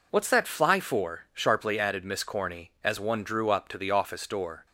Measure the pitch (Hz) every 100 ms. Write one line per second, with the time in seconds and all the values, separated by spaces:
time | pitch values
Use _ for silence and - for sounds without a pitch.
0 | _ 202 - 247 - - 156 190 - 117
1 | 85 82 - - 131 110 110 107 104 95
2 | 92 98 - 104 90 85 85 _ 104 101
3 | 104 113 101 110 110 98 - 95 95 101
4 | - 90 - 104 87 82 _